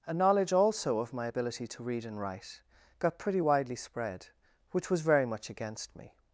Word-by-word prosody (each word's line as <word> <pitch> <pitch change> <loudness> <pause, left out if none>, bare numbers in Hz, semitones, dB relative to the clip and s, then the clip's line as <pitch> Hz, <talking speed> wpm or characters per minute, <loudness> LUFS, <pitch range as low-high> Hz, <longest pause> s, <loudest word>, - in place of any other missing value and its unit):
A 165 - -4
knowledge 190 +2 +5
also 200 - +4
of 115 +2 -5
my 120 -2 -4
ability 120 0 -4
to 120 - -11
read 120 -1 -4
and 105 -2 -9
write 95 -2 -8 0.4
got 170 -1 0
pretty 195 -2 0
widely 140 -6 +3
spread, 110 -6 -7 0.4
which 180 0 -2
was 180 -3 +3
very 150 -4 +5
much 110 -3 -6
against 110 -1 -8
me. - - -19
125 Hz, 190 wpm, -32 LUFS, 115-175 Hz, 0.4 s, knowledge